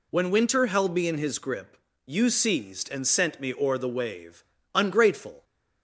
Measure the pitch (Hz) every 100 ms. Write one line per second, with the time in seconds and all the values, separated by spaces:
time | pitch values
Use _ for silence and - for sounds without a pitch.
0 | _ 170 180 208 233 262 247 196 196 175
1 | 170 156 151 - 139 110 92 _ _ _
2 | - 160 247 - 233 156 98 95 - 139
3 | 127 - 170 147 135 123 139 131 123 120
4 | 120 90 85 - _ _ _ 185 202 190
5 | 220 - - - _ _ _ _